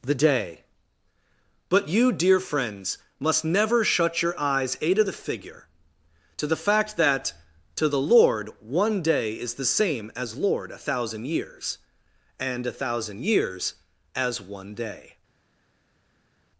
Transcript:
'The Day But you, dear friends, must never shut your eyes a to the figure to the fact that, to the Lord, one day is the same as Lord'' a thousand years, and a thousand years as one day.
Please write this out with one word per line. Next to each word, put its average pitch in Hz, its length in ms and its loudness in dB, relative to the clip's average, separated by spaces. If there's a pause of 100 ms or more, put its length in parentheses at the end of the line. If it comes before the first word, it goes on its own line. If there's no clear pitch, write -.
'The 135 120 0
Day 120 480 0 (1040)
But 196 180 4
you, 233 240 4
dear 185 280 4
friends, 110 580 -4 (220)
must 147 260 0
never 208 380 2
shut 170 400 0
your 170 160 0
eyes 135 420 0
a 170 140 2
to 214 80 4
the 196 100 2
figure 92 560 -10 (680)
to - 80 -4
the 151 100 2
fact 208 420 0
that, 143 360 2 (440)
to 156 120 2
the 139 100 0
Lord, 135 520 6 (100)
one 185 400 0
day 135 320 0
is 117 220 -6
the 135 100 -6
same 123 500 0
as 117 200 -6
Lord'' 127 360 -2
a 98 60 -12
thousand 117 480 -4
years, - 540 -6 (600)
and 127 280 -4
a 120 40 -2
thousand 117 520 -6
years 127 500 0 (420)
as 127 240 -2
one 98 360 -12
day. 101 420 -10 (1400)